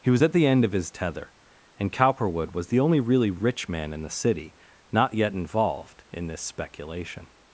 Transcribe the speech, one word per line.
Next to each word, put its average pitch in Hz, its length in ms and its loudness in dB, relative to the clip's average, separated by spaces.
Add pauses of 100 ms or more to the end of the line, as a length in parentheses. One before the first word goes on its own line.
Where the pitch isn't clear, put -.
He - 80 2
was 123 140 6
at 160 100 4
the 170 140 4
end 131 180 6
of 98 80 0
his 95 180 -2
tether, 80 440 -8 (440)
and 98 140 -2
Cowperwood 87 600 0
was 87 140 -4
the 120 120 4
only 151 200 4
really 120 300 4
rich 101 380 -2
man 78 240 -4
in 78 100 -8
the 78 80 -8
city 80 460 -2 (360)
not 117 220 2
yet 107 200 0
involved 90 800 -4
in 85 140 -8
this 80 160 -10
speculation. 80 880 -10 (260)